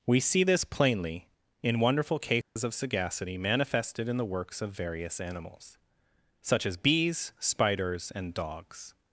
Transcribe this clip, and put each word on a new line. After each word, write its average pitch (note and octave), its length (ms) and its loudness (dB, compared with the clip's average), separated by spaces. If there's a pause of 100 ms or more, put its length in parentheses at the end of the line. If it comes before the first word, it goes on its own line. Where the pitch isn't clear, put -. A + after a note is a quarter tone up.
We B2 120 6
see F#3 240 4
this F#3 200 4
plainly, F2+ 640 0 (320)
in A#2 180 2
wonderful C#3+ 380 4
cases - 460 -2
of A#2 100 -2
sagacity F#2 640 -2
manifested A#2 720 0
in B2 80 -2
the B2 80 0
works F#2 340 -6
of G#2+ 120 -4
various E2+ 500 -6
animals, F2 560 -10 (640)
such - 240 0
as F#2+ 120 -2
bees, E3 640 0
spiders, F#2 720 0
and F2+ 200 -6
dogs. E2 640 -10 (180)